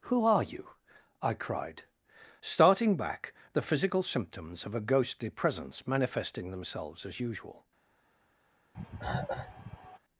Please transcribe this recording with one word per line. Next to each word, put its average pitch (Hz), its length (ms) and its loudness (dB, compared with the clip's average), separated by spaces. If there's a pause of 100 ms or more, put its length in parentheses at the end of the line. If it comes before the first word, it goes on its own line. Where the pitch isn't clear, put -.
"Who 240 200 2
are 208 180 6
you?" - 260 -8 (520)
I 113 140 2
cried, 80 480 -6 (580)
starting 190 540 6
back, 98 380 -6 (180)
the 143 100 2
physical 180 400 2
symptoms 90 640 -4
of 104 80 -6
a 117 80 -2
ghostly 113 480 2
presence 90 580 -2
manifesting 123 640 0
themselves 87 540 -8
as - 160 -8
usual. - 460 -8 (2500)